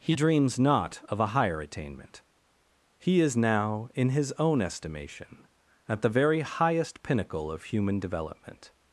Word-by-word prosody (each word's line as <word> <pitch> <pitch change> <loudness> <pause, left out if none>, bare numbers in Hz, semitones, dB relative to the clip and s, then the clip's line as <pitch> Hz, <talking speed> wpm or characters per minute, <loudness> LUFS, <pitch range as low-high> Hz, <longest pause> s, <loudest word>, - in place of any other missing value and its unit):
He 160 - +2
dreams 145 -6 +3
not 140 +1 +2
of - - -5
a - - +3
higher 80 -2 0
attainment. 70 -2 -13 0.8
He 180 -1 +3
is 150 -5 +2
now, 110 -1 +1
in 130 -1 +1
his 145 +1 -1
own 155 -3 +3
estimation, 80 -6 -9 0.4
at 110 -1 -4
the 120 - +3
very 145 +7 +3
highest 165 +2 -1
pinnacle 90 - -3
of 80 - -11
human 100 -2 -1
development. 90 -5 -9
120 Hz, 150 wpm, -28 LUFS, 90-150 Hz, 0.8 s, dreams